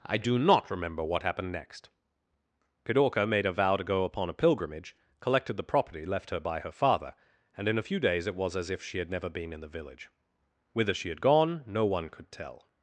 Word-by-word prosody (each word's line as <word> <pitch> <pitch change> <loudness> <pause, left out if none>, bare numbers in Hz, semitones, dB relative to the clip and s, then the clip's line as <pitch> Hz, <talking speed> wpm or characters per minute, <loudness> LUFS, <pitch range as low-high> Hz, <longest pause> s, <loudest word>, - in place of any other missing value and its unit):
I 105 - 0
do 120 +3 +1
not 185 +9 +6
remember 85 -3 -5
what 80 - -1
happened 90 - -3
next. 85 -5 -11 1.0
Pidorka 130 -7 +3
made 105 -2 +2
a - - +2
vow 95 +1 +3
to 95 - -6
go 95 +1 +1
upon 90 0 -3
a 85 - -10
pilgrimage, 90 - +1 0.2
collected - - 0
the - - -4
property - - -1
left - - -5
her - - -2
by - - -4
her - - -9
father, - - +1 0.4
and 100 +2 -6
in 110 +1 +2
a 110 - 0
few 195 0 -3
days 90 - +1
it 105 - -2
was 95 -1 -3
as 95 0 -4
if 95 - -4
she 95 - -7
had 90 0 -4
never 90 -1 -4
been 85 0 -8
in 80 - -13
the 80 - -12
village. 80 0 -13 0.6
Whither 115 -3 +1
she 90 - -5
had 80 -2 -8
gone, 155 +2 +5
no 110 +2 0
one 90 -6 -1
could - - -20
tell. - - -14
95 Hz, 225 wpm, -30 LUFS, 85-110 Hz, 1.0 s, not